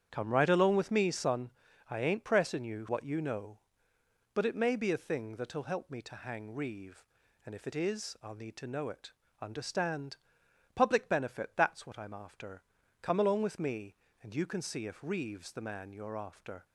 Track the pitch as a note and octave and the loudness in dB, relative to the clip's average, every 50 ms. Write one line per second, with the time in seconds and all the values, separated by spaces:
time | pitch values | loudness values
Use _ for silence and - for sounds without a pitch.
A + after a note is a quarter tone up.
0 | _ _ - - G#2 A2 A#2+ C3 D3 D#3+ F3+ F3 F#3+ G3 G3+ G3 F#3+ - G#3+ G#3+ | _ _ -4 -4 0 4 6 6 8 8 8 8 8 6 6 4 2 4 4 4
1 | G3 F3+ - - - C#3 B2 B2 B2 B2 _ _ _ _ _ _ _ - B2 A2+ | 4 4 0 2 2 2 2 2 -2 -8 _ _ _ _ _ _ _ -6 -4 0
2 | B2 D#3 F#3+ A3+ _ - A3+ G3+ E3 - - C#3+ A#2+ A#2 G#2+ G#2+ A2 G#2+ A#2+ A#2 | 2 2 2 0 _ 4 6 6 6 4 -2 -4 -4 -4 -6 -6 -2 -2 -2 -2
3 | - C#3 C#3+ D#3+ D#3 C#3+ A#2 G#2 G2+ G#2 G#2+ _ _ _ _ _ _ _ _ _ | 0 -2 -2 -2 0 -2 -2 -4 -4 -10 -16 _ _ _ _ _ _ _ _ _
4 | _ _ _ _ _ _ _ G#3 G3+ A3+ - G3+ A#3 A#3+ B3+ A#3 A3 G3+ E3 - | _ _ _ _ _ _ _ 0 0 2 2 2 2 2 2 2 2 0 0 0
5 | - - E3 C3 A2 A2 A2 G#2 B2 - - D#3 B2+ C3+ F#3 - - _ C3+ A#2+ | 0 -2 -2 -2 -2 -6 -6 -8 -8 -6 -6 -6 -4 -4 -4 -4 -4 _ -10 -10
6 | - - A#2+ - - B2+ A#2+ A2 G#2+ G#2+ A2 C3+ D3 B2+ G#2+ G2 F#2+ F#2+ F2+ - | -10 -12 -16 -12 -8 -8 -8 -8 -8 -8 -6 -6 -6 -6 -6 -8 -12 -14 -18 -20
7 | _ _ _ _ _ _ _ _ _ G#2+ G#2 G2+ - C3+ B2 D3 E3 G3 G#3+ G#3+ | _ _ _ _ _ _ _ _ _ -12 -12 -8 -8 -6 -4 -2 -2 0 -2 -4
8 | - - - - - G#2+ G#2+ G#2+ A2+ A2+ - - C#3+ B2 B2 D3 D3+ A#2+ D#2+ _ | -8 -10 -12 -12 -12 -12 -10 -10 -10 -12 -10 -10 -8 -6 -4 -4 -4 -4 -6 _
9 | - - _ _ _ _ _ _ G#2+ G#2+ A2 D3 C3+ - - G3 F3+ E3+ D#3+ D3 | -14 -20 _ _ _ _ _ _ -12 -8 -8 -8 -8 -2 0 0 2 2 0 -2
10 | C#3+ C#3 - _ _ _ _ _ _ _ _ _ _ _ _ - C4+ - C4 A3+ | -4 -8 -12 _ _ _ _ _ _ _ _ _ _ _ _ 4 6 6 6 2
11 | - _ F3 D3 C3 A#2+ - - - - _ - E3 - - - - C#3+ A2+ - | 4 _ 2 2 2 -2 -4 -6 -8 -4 _ 4 4 4 4 -8 -14 -14 -10 -10
12 | G#2+ G2+ G#2 G2+ G#2 F#2 - _ - G2+ F#2+ F#2 _ _ _ _ _ _ _ _ | -10 -10 -10 -12 -12 -14 -14 _ -12 -12 -12 -14 _ _ _ _ _ _ _ _
13 | - - F3 F#3+ G#3 G3 G3+ G#3+ G#3+ G3+ - - E3 C#3+ A#2+ A2 G2+ G2 _ _ | 0 2 4 6 6 4 4 4 0 -2 -2 -2 -2 -2 -2 -2 -6 -10 _ _
14 | _ _ _ _ - A2 G2+ C#3 F3+ F#3 - B2+ A#2+ - - C#3+ A2 G#2 F#2+ - | _ _ _ _ -16 -6 -2 -2 -2 0 -2 -4 -4 -4 -4 -4 -4 -4 -6 -8
15 | - D3 G3+ F#3+ C3+ A2 G#2 F#2+ - - - C3 A2 A2 G#2 G2 F#2+ G2+ G2 G2+ | -6 -4 -2 -2 -2 -4 -6 -8 -10 -10 -10 -6 -6 -6 -6 -6 -8 -10 -10 -8
16 | G#2 G#2+ A2 G#2+ G#2 F#2+ - - _ - G2 F2+ - _ | -6 -4 -4 -4 -6 -6 -10 -12 _ -10 -10 -10 -12 _